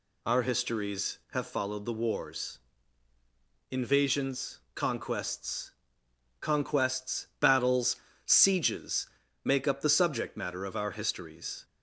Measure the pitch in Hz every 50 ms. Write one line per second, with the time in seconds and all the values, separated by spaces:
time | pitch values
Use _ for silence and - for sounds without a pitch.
0 | _ _ _ _ _ 113 120 127 117 127 120 - - - 117 110 101 101 101 95
1 | - - - - _ _ - 127 123 - - 113 101 101 104 104 104 120 113 110
2 | 117 113 104 92 80 76 - - - - - - _ _ _ _ _ _ _ _
3 | _ _ _ _ _ _ _ _ _ _ _ _ _ _ 135 127 123 107 139 143
4 | 143 139 - 143 135 135 131 - - - - - _ _ _ - 151 131 120 117
5 | - - 117 104 104 - - - - - - - - - _ _ _ _ _ _
6 | _ _ _ _ _ _ _ _ - 156 151 147 139 - - 139 131 127 - -
7 | - - - - - _ _ _ - 139 135 131 123 127 127 127 117 - - -
8 | _ - _ _ _ - - - - 196 190 180 143 120 107 85 78 - - -
9 | - - _ _ _ _ _ _ _ 120 139 135 - 147 135 - - 147 - -
10 | 180 165 139 117 98 87 - 107 95 90 87 92 98 98 92 110 104 104 90 107
11 | 95 - - - 87 80 78 78 - - - - - _ _ _